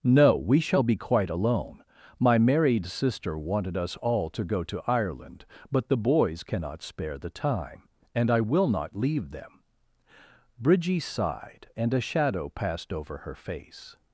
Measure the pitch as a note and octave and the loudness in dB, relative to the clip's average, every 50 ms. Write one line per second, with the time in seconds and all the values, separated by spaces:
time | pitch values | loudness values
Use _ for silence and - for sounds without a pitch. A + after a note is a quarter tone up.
0 | - B2 B2+ C#3+ D3 C3 F#2 C#2 C#2+ F2+ B2+ E3 - - - D3 B2 A#2 A2+ - | 4 6 6 8 8 8 6 4 2 2 2 2 2 2 0 2 2 2 0 -2
1 | - - B2 A2 G2 E2+ E2 F2 G2 A#2 B2 G2 - - - - - _ _ - | 0 0 2 2 2 0 -2 0 0 2 2 0 -2 -6 -12 -20 -20 _ _ -20
2 | - - - _ B2+ B2 A#2 A2+ A2+ B2 C#3 D#3+ D#3+ C#3 A#2+ A2 F2 F2+ - - | -20 -20 -4 _ 4 4 6 6 6 4 4 4 4 4 2 2 0 -4 -6 -2
3 | C3+ C3 - - - G2 D#2 D#2 D2+ E2 G2 G#2 F#2+ F#2 F2 F#2 F2 - - - | -2 -2 -2 -2 -6 -6 -6 -4 -4 -2 -2 -2 -2 -2 -2 -2 -4 -4 -6 -4
4 | - A#2 A#2+ G#2+ E2+ D#2+ - - G#2 E2 G#2+ F#2+ E2+ - G#2 F2 - - B2 A#2+ | -2 -2 0 0 -2 -4 -4 -6 -4 -2 -2 -4 -2 -4 -8 -6 -2 0 0 0
5 | G#2+ F#2 D2 B1+ - C#2 C2 - - _ - - - - C3+ C3 A#2+ _ C#3+ A#2+ | 0 -2 -4 -8 -12 -16 -18 -20 -20 _ -20 -20 -10 -2 -2 -2 0 _ -2 0
6 | G#2 A#2+ D3 E3 A#2+ F2 D#2+ E2+ - - - F#2+ E2 C#2+ D2+ E2 - - - - | 2 2 4 4 4 2 0 -6 -6 -4 -4 -4 -4 -6 -8 -10 -14 -14 -8 -8
7 | F2 D2+ D2 C#2 - E2+ _ - - D3 B2+ F#2 C#2+ - - - _ _ _ _ | -6 -6 -6 -8 -8 -10 _ -4 -2 -2 -2 -2 -4 -8 -12 -18 _ _ _ _
8 | _ _ _ A#2+ A#2+ A2+ A#2+ A2+ A2+ G#2+ C3+ F3+ G3 D3+ G#2 D#2 D2+ E2 - G2 | _ _ _ 0 2 2 2 2 2 2 2 2 2 2 0 -2 -4 -6 -6 -4
9 | A#2+ C#3+ D#3 C#3+ F2+ C#2 C2+ - - - _ _ _ _ _ _ _ _ _ _ | -2 -2 -2 -4 -6 -8 -12 -14 -16 -16 _ _ _ _ _ _ _ _ _ _
10 | _ _ _ - - _ _ _ _ _ _ - A2+ C#3 F#3 F#3 D#3+ F3 F#3 E3+ | _ _ _ -20 -20 _ _ _ _ _ _ -2 2 2 4 4 2 -2 -2 -2
11 | - - - - G2+ D#2+ - - - - - _ - _ _ - A#2 A#2 B2+ B2+ | -4 -6 -4 -2 -2 -2 -4 -6 -12 -18 -20 _ -20 _ _ -4 -2 0 0 -2
12 | A2 - - E3 D3 C#3 G2+ F2+ D2 D2 _ - G#2+ F2+ E2 E2 - _ F#2 D#2 | -2 -2 -2 0 0 0 -2 -4 -6 -8 _ -6 -4 -4 -4 -6 -8 _ -8 -8
13 | D2+ - D2 C#2+ - D2+ - - - - F2 C#2+ - - - - - - - _ | -8 -10 -12 -12 -10 -12 -14 -12 -10 -10 -10 -10 -10 -16 -20 -20 -20 -20 -20 _
14 | _ _ | _ _